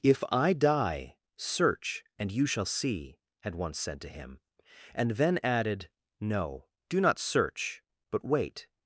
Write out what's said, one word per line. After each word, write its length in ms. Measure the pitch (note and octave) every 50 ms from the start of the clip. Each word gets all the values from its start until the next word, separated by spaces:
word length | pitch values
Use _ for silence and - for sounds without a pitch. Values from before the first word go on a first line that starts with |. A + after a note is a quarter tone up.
| -
"If 200 | C3+ C3+ - - -
I 220 | - B2 C#3+ F3+ G3
die, 640 | C#3 D3 D3 D3+ D3 A#2+ F2 D#2 C#2 C2 C2+ - _ _ _ _
search 640 | - - - - - F3+ C3+ - - - - - - _ _ _
and 140 | - G#2+ F#2+
you 140 | F#2+ B2 C#3+
shall 200 | C#3 - A#2 G2
see," 540 | - - - - G#2+ G#2+ E2 C#2+ C2 - _ _ _ _ _
had 140 | - G#2+ E2+
once 240 | E2 F2+ D#2+ D2+ -
said 220 | - - D2 C#2+
to 80 | - D2
him, 320 | - D#2 C#2 C2 C2 - _ _ _ _ _ _ - - - - -
and 180 | - A#2+ A#2
then 280 | G#2+ G#2+ D3 E3+ F3+ - -
added, 460 | B2+ B2 A#2 A2 G#2+ G#2 G2 - - _ _ _ _ _ _
"No, 460 | G#2 G#2+ G#2+ G2+ F2 D2 C2+ C2+ - _ _ _ _ _
do 120 | F3 F#3+
not 180 | G3 E3+ - -
search, 640 | - - - C3+ F#2 - _ - - - - - _ _ _ _ _ _
but 140 | - - -
wait." 440 | A#2+ D3 C#3 F#2+ C2+ _ - - _ _ _ _